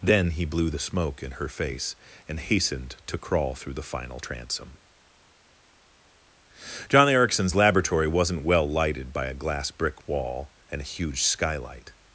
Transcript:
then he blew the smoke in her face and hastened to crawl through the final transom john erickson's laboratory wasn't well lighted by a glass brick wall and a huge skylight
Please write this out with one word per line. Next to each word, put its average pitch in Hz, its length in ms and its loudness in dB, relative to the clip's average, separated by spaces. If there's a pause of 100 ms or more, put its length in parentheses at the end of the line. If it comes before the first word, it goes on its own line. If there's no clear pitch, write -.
then 95 300 4
he 82 140 -2
blew 80 240 0
the 73 100 -4
smoke 82 440 -4
in 67 80 -10
her 69 160 -8
face 67 480 -6 (340)
and 78 120 -6
hastened 69 560 0 (100)
to - 120 -6
crawl 69 360 0
through 67 200 -10
the 67 80 -6
final 62 380 -10
transom 60 600 -10 (2000)
john 143 220 8
erickson's 110 460 4
laboratory 92 520 6
wasn't 85 380 0
well 80 240 4
lighted 76 420 -2
by 69 140 -4
a 67 80 -6
glass 71 380 -4
brick - 360 -4
wall 67 440 -4 (180)
and 76 120 -6
a 71 40 -8
huge 76 380 -4
skylight 64 720 -4 (200)